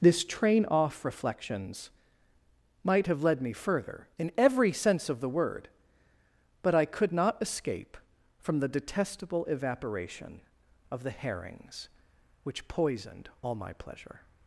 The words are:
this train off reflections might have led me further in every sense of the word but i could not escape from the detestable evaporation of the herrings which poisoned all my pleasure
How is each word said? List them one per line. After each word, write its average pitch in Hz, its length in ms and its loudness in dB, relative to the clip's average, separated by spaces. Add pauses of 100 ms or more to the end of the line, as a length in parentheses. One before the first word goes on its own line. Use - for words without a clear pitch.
this 175 220 8
train 220 420 4
off 156 400 0
reflections 107 840 -6 (920)
might 190 240 2
have 160 160 0
led 156 200 4
me 120 100 -2
further - 560 -4 (100)
in 165 200 -2
every 254 340 6
sense - 380 2
of 131 100 -2
the 131 100 -4
word 123 380 -2 (960)
but 180 100 4
i 160 120 6
could 180 260 0
not 175 300 2
escape - 560 -6 (420)
from 156 200 0
the 135 100 0
detestable 170 760 -2
evaporation 123 960 -4 (500)
of 123 100 -8
the 131 80 -4
herrings 92 800 -8 (540)
which - 240 -10
poisoned 117 600 -2 (120)
all 120 140 -4
my 95 180 -8
pleasure - 480 -16 (240)